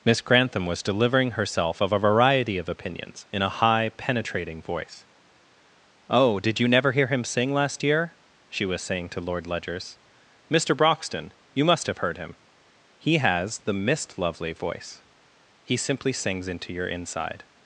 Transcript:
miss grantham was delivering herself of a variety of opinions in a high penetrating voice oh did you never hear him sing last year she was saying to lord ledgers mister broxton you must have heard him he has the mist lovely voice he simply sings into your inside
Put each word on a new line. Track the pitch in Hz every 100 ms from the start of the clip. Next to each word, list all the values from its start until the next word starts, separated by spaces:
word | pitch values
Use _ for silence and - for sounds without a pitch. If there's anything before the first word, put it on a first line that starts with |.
miss | 117 113
grantham | - 123 127 101
was | 90 85
delivering | - 101 120 131 127
herself | 110 101 - 85 -
of | 98
a | 101
variety | 104 107 127 135 113 92
of | 85
opinions | 85 92 85 - - -
in | 101
a | 98
high | - 113 113 113 -
penetrating | - 120 104 95 82 80
voice | - 85 - - - _ _ _ _ _ _ _ _ _ -
oh | 117 131 98
did | 107 110
you | 120
never | 123 135
hear | 127 131
him | 131
sing | 117 - 127
last | 143 143 -
year | 143 151 165 - _ _ _
she | -
was | 95 87
saying | - 92 87
to | -
lord | 87 87
ledgers | 85 85 - 90 - - _ _ _ _ _
mister | 160 -
broxton | 139 156 156 - 87 76 _ _
you | 135
must | 160 -
have | - 92
heard | 90 82
him | 82 - _ _ _ _ _ _
he | 147 160
has | 127 87 95 -
the | -
mist | 98 104 151 - -
lovely | 87 82 82
voice | 82 87 - - - _ _ _ _ _ _
he | - 123
simply | - 139 135
sings | 123 104 92 92
into | 87 -
your | 87 90
inside | 87 87 80 80 - - _